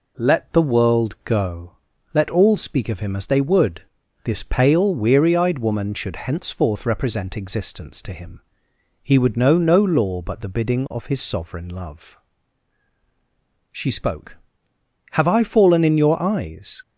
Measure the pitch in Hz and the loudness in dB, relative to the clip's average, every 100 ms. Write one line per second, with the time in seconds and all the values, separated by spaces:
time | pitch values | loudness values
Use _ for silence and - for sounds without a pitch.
0 | _ - 120 160 _ 170 151 117 117 117 | _ -4 0 0 _ 0 2 4 4 2
1 | 113 - - 110 92 85 87 _ _ _ | 0 -6 -2 0 0 -6 -14 _ _ _
2 | _ 156 151 170 214 202 - 139 113 107 | _ -2 0 4 4 4 -2 -2 -2 -4
3 | 101 98 - 139 139 190 113 85 _ _ | -4 -4 0 0 2 2 2 -2 _ _
4 | _ _ - 107 - - 131 160 202 156 | _ _ -6 -6 -2 2 4 4 2 0
5 | 110 135 165 170 180 147 113 107 101 104 | 2 4 4 2 0 0 -2 -2 -4 -6
6 | 98 85 - 127 - - 131 107 120 110 | -8 -8 -6 -6 -6 0 0 0 -2 -2
7 | 127 110 92 110 98 110 - - 78 - | -2 -4 -6 -8 -6 -4 -4 -8 -10 -10
8 | - 90 85 87 _ _ _ _ _ _ | -10 -12 -14 -16 _ _ _ _ _ _
9 | - 135 123 110 127 170 165 180 202 156 | 0 2 2 2 2 2 4 2 4 0
10 | 98 90 87 92 101 107 110 123 135 120 | 0 -2 -6 -8 -6 -4 -2 -2 -4 -8
11 | - 139 - 92 87 87 87 90 85 76 | -4 -4 -2 -6 -6 -10 -10 -10 -12 -14
12 | - - _ _ _ _ _ _ _ _ | -20 -20 _ _ _ _ _ _ _ _
13 | _ _ _ _ _ _ _ - 139 - | _ _ _ _ _ _ _ -6 -4 -2
14 | 117 78 - - _ _ _ _ _ _ | -4 -6 -14 -20 _ _ _ _ _ _
15 | _ - 156 220 226 233 190 170 160 156 | _ -2 2 2 2 4 6 6 4 4
16 | 147 160 185 208 82 82 101 - _ | 2 2 -2 -2 -6 -10 -8 -10 _